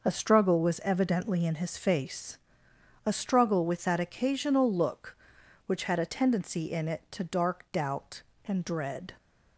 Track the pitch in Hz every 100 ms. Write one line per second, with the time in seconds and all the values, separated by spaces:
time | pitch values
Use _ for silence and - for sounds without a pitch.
0 | - - - 214 185 170 170 165 196 180
1 | 185 175 - 180 165 156 175 - - 165
2 | 131 - - - _ _ _ _ - -
3 | 214 - - 254 233 196 170 175 185 175
4 | 175 - 254 277 294 269 254 180 156 -
5 | - - - - - - - 190 - 175
6 | 170 - 262 226 - 175 160 170 160 165
7 | _ - 170 180 175 175 - 175 139 139
8 | - - - _ - 190 170 165 139 131
9 | 185 - _ _ _